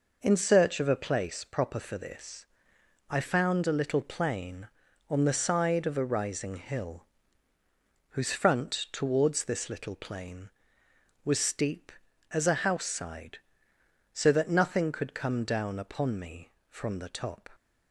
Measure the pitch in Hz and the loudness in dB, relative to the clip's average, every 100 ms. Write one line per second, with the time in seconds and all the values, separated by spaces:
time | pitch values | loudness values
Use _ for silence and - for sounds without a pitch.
0 | _ _ 220 202 - 202 170 - 143 131 | _ _ 2 2 8 8 8 2 2 2
1 | - 131 90 - - - 131 117 - 98 | 2 0 0 -8 -6 -2 -2 -2 -8 -8
2 | - - - - - _ _ _ _ _ | -8 -12 -16 -18 -20 _ _ _ _ _
3 | _ 143 - 180 180 180 165 151 147 147 | _ -4 2 2 4 4 2 2 2 0
4 | - - 165 104 90 92 101 _ _ _ | -2 -2 0 0 -6 -12 -14 _ _ _
5 | _ 143 143 139 - 175 170 170 156 143 | _ 2 2 2 0 2 4 2 0 -2
6 | 127 117 104 95 95 95 - 135 87 85 | 0 0 -2 -6 -8 -8 -6 -6 -6 -10
7 | _ _ _ _ _ _ _ _ _ _ | _ _ _ _ _ _ _ _ _ _
8 | _ - 127 - 190 123 156 - - - | _ -4 -4 2 4 4 0 -6 -6 -4
9 | 135 131 151 151 - 113 - 110 - 95 | 0 4 2 2 -4 -6 -6 -8 -8 -10
10 | - 98 90 90 98 _ _ _ _ _ | -10 -10 -10 -14 -16 _ _ _ _ _
11 | _ _ 143 143 - - 143 165 - - | _ _ -2 0 0 0 -2 -2 -14 -20
12 | _ _ _ 160 156 151 196 175 - - | _ _ _ 0 2 2 0 0 -2 -6
13 | 85 82 82 - _ _ _ _ _ _ | -8 -10 -14 -18 _ _ _ _ _ _
14 | _ - 151 147 156 175 180 190 160 - | _ 4 4 6 4 2 4 2 -2 -2
15 | 139 - 131 123 113 113 104 98 98 - | -6 -4 -2 -2 0 0 0 -4 -6 -2
16 | 139 101 85 85 - _ _ - 117 95 | -2 -2 -8 -14 -18 _ _ -8 -4 -4
17 | 87 - 117 85 - - _ _ _ | -6 -8 -8 -8 -18 -20 _ _ _